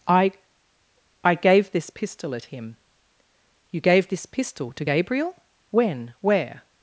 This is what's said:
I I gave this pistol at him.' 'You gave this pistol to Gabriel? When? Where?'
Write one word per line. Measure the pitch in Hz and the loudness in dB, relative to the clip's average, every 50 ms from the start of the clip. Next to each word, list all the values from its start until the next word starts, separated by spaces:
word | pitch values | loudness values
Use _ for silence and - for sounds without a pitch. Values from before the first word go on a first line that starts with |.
| _ | _
I | - 180 185 190 190 196 _ _ _ _ _ _ _ _ _ _ _ _ _ _ _ _ _ - | 2 2 2 2 0 -2 _ _ _ _ _ _ _ _ _ _ _ _ _ _ _ _ _ 0
I | 175 175 | 0 0
gave | 170 - 185 185 196 196 - | 4 4 6 6 6 4 2
this | - 170 - | -6 -6 -6
pistol | - _ - 220 196 - - - 151 127 | -6 _ -10 -12 -12 -10 -12 -10 -10 -10
at | 117 - | -10 -12
him.' | - 143 123 113 110 113 _ _ _ _ _ _ _ _ _ _ _ _ _ _ _ _ _ _ _ | -14 -14 -14 -14 -14 -16 _ _ _ _ _ _ _ _ _ _ _ _ _ _ _ _ _ _ _
'You | - 165 | -10 0
gave | - 180 180 190 185 - | 4 4 4 4 2 0
this | 196 170 - | -8 -8 -8
pistol | _ - - 254 - - - 139 117 | _ -6 -6 -6 -6 -8 -10 -10 -10
to | - - | -8 -8
Gabriel? | 151 151 143 160 180 - 247 269 311 349 370 _ _ _ _ _ _ _ | -4 -2 0 0 0 -2 -2 -4 -4 -6 -8 _ _ _ _ _ _ _
When? | - 226 247 208 147 123 117 120 120 _ | 0 0 0 0 -2 -6 -10 -12 -14 _
Where?' | - 202 208 185 135 120 120 127 _ _ _ _ | 0 0 2 2 0 -4 -12 -18 _ _ _ _